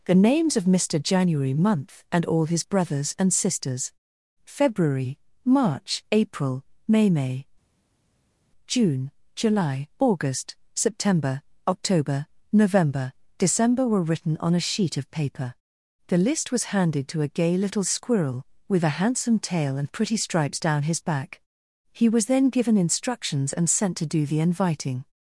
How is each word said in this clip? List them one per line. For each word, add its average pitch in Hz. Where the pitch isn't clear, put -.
The 180
names 269
of 180
Mister 185
January 156
Month 160
and 170
all 160
his 165
brothers 156
and 190
sisters, 135
February, 147
March, 247
April, 143
May 220
May, 131
June, 139
July, 160
August, 156
September, 156
October, 151
November, 170
December 233
were 208
written 160
on 170
a 175
sheet -
of 139
paper. 135
The 180
list 247
was -
handed 156
to 156
a 147
gay 170
little 196
squirrel, 151
with 180
a 151
handsome 233
tail 147
and 143
pretty 220
stripes -
down 151
his 160
back. 143
He 233
was 226
then 262
given 233
instructions 160
and 170
sent 185
to 160
do 151
the 151
inviting. 160